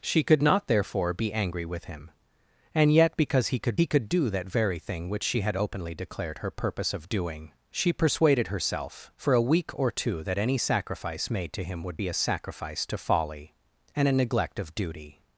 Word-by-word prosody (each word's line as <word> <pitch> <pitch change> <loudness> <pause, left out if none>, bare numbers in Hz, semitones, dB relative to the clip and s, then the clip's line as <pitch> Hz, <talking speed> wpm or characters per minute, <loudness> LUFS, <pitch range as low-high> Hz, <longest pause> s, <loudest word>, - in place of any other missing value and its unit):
She 160 - +2
could 155 -2 +6
not 190 +7 +4
therefore 100 -6 +1
be 110 +4 -2
angry 90 -5 -2
with 85 +1 -7
him. 80 -1 -12 0.6
And 150 -1 +6
yet, 165 +1 +7
because 135 -5 +2
he 130 - -1
could 120 - -2
he 170 0 +3
could 140 -8 +1
do 160 -10 +2
that 95 -1 -3
very 95 -4 +1
thing 85 -1 -7
which 105 +1 -3
she 120 - +1
had 105 -1 -1
openly 95 -4 -3
declared - - -7
her - - -4
purpose - - -2
of 85 - -8
doing, 80 -7 -4 0.2
she 175 - +2
persuaded 150 -6 +4
herself, 100 -2 -4
for 140 -3 +2
a 120 - +6
week 155 +8 +1
or 130 -3 +2
two, 80 -6 -2
that 90 +3 -2
any 125 +6 +1
sacrifice - - -2
made 95 -7 -4
to 95 - -5
him 85 -2 -7
would 90 -3 -8
be - - -3
a - - -4
sacrifice - - -2
to - - -4
folly, 75 -1 -1 0.4
and 140 -1 +3
a 140 - +4
neglect 130 -3 +1
of 80 - -8
duty. 80 -7 -7
105 Hz, 205 wpm, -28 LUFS, 85-135 Hz, 0.6 s, yet